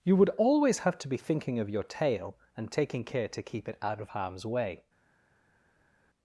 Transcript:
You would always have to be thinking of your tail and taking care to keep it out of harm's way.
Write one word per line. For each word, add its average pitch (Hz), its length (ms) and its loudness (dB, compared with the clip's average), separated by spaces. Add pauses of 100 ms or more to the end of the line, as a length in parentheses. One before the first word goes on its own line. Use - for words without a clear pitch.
You 185 120 6
would 190 240 8
always 277 420 4
have 180 180 0
to - 100 -10
be 131 100 -2
thinking 139 400 -2
of 104 100 -2
your 101 140 -2
tail 101 560 -2 (180)
and 113 160 -8
taking 139 320 -2
care 113 240 -4
to - 140 -8
keep - 260 -8
it 110 140 -10
out 107 180 -4
of 107 120 -12
harm's 95 360 -6
way. 113 400 -4 (1400)